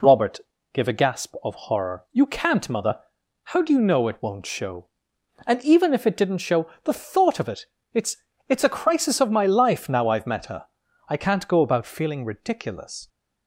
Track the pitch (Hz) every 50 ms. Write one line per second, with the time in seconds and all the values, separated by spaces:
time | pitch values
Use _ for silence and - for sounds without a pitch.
0 | - 139 135 110 110 95 - - - _ _ _ _ _ - 139 120 127 113 -
1 | 143 131 120 - - - - - - 113 - - - - 113 101 95 92 90 90
2 | _ _ _ 233 277 277 - - - 339 311 208 - - 131 - 104 110 - -
3 | _ _ _ _ _ _ _ _ _ - - 359 330 311 294 262 220 196 170 131
4 | 117 113 104 - - 107 101 101 95 - - - 107 95 90 87 - _ _ _
5 | _ _ _ _ _ _ _ - - - 240 247 - 302 320 339 370 330 277 -
6 | - 226 180 - 202 185 190 170 - - 175 165 165 - - _ _ - - -
7 | - - - 381 381 339 - - - 226 - - - _ _ _ _ _ _ 233
8 | - - - _ _ _ _ _ _ _ 269 - - 254 - - - 320 339 311
9 | - 311 233 - 262 214 214 220 202 190 190 226 254 247 180 - - - 127 120
10 | 120 113 110 107 - 120 110 104 - - 107 - - _ _ _ _ _ _ _
11 | _ - 151 - - 190 202 185 - - 180 170 147 117 131 120 113 - - -
12 | 160 156 147 139 127 110 104 _ _ - 226 233 - - 98 - - - - -
13 | - _ _ _ _ _ _ _ _